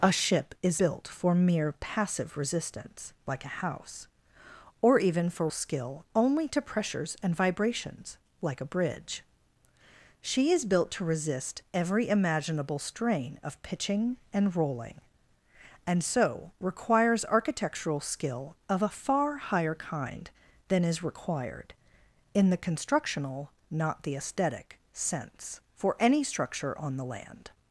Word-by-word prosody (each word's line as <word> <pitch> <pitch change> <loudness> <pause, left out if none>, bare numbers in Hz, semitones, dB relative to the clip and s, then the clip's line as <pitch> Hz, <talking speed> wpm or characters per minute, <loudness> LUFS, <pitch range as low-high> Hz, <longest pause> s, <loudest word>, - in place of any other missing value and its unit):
A 190 - +9
ship - - +3
is 180 -1 +3
built 175 -5 +1
for 180 -1 +2
mere 170 -4 +4
passive 210 -7 -3
resistance, 155 +3 -4
like - - -5
a - - -7
house, - - -7 0.7
or 245 +3 +9
even 175 -2 +2
for 170 -2 -1
skill 140 0 -5
only 270 +8 +4
to 290 +1 0
pressures 195 -9 -3
and 180 -3 +2
vibrations, 210 +7 -1 0.2
like 165 -9 -3
a 130 +3 -8
bridge. 180 0 -2 1.0
She 270 +6 +3
is 355 -3 +4
built 185 -5 +3
to 195 - -4
resist 155 -5 -2
every 195 +6 +2
imaginable 155 -6 +1
strain 150 - -2
of 145 - -9
pitching 210 +6 -1 0.2
and 200 -2 +2
rolling, 135 -8 -2 0.9
and 175 -1 +2
so 220 -6 +2
requires 225 +5 +3
architectural 220 - 0
skill 140 +1 -5
of 190 -1 +2
a 210 -2 0
far 285 +1 +1
higher 170 - 0
kind - - -7 0.4
than 185 -2 +4
is 165 0 0
required 155 -3 -6 0.6
(in 200 -2 +6
the 180 - +3
constructional, 150 - -1 0.2
not 155 0 -2
the 145 - -3
aesthetic, 140 - -3
sense) - - -4
for - - 0
any 265 +6 +6
structure 160 - -3
on 145 -4 -4
the 130 -1 -5
land. 125 - -12
175 Hz, 130 wpm, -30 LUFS, 155-215 Hz, 1.0 s, A